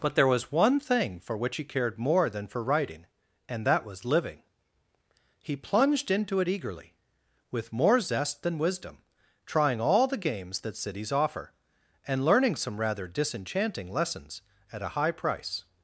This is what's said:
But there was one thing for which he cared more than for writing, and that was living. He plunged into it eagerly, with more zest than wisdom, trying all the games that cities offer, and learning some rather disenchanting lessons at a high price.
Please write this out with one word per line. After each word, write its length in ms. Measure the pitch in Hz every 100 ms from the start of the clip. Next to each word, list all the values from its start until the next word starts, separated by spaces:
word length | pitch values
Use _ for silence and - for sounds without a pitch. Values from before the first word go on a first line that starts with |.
But 140 | 147
there 120 | 151 135
was 240 | 123 -
one 280 | 151 220 277
thing 400 | - 247 135 90
for 180 | - 107
which 200 | 120 -
he 80 |
cared 340 | 135 139 120 101
more 320 | 123 180 143
than 180 | 101 104
for 160 | 123
writing, 420 | 117 151 139 82 - _ _ _ -
and 180 | 117 110
that 180 | 160
was 220 | 123 95 123
living. 360 | 156 120 76 _ _ _ _ _ _ _ _ _ _
He 120 | - 143
plunged 520 | - 208 277 294 -
into 300 | 196 208 196
it 80 | 175
eagerly, 460 | 196 123 87 - _ _ _ _ _ _
with 200 | 120 -
more 280 | 113 165 247
zest 420 | - 120 143 -
than 160 | 170 160
wisdom, 420 | 165 190 80 73 _ _ _ _ -
trying 340 | 160 147 117
all 280 | 120 202 262
the 180 | 254 165
games 360 | 107 90 -
that 160 | 113 104
cities 340 | 107 98 107
offer, 400 | 139 151 - 73 _ _ _ _ _ -
and 160 | 135
learning 320 | 139 226 262 143
some 240 | - 104
rather 280 | 110 101 90
disenchanting 840 | 90 120 110 92 190 220 175 90
lessons 500 | 110 165 - 73 - _ _ _
at 100 | 107
a 140 | 92 147
high 160 | 156
price. 520 | 165 160 101 - - _ _